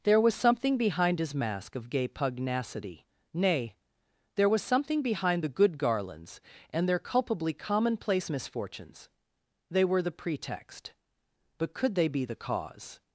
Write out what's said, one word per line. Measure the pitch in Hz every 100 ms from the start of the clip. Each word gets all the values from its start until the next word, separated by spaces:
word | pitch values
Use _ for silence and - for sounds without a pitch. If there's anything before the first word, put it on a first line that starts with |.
There | - 220
was | 226
something | - 240 240 269 262
behind | 220 156 175 170
his | 160
mask | 143 113 98 -
of | 127 117
gay | 139 127
pugnacity; | - 139 123 131 127 120 110 98 82 _ _ _
nay, | 160 196 156 117 _ _ _ _ _ _
there | - 202
was | 214
something | - 254 285 302
behind | 254 202 185 175
the | 156
good | 127 202 151
Garlands | 131 110 92 80 82 - - - -
and | 160 180
their | 180
culpably | - 254 262 190 160
commonplace | 156 - 208 233 226 - 185 -
misfortunes. | 139 - 120 101 - 85 - - _ _ _ _ _ _
They | 180
were | 185 185
the | 165
pretext. | - 170 151 - 104 - - - _ _ _ _ _ _ _
But | 160
could | - 254 185
they | 160
be | 139
the | 123 113
Cause? | - 104 - 104 - - _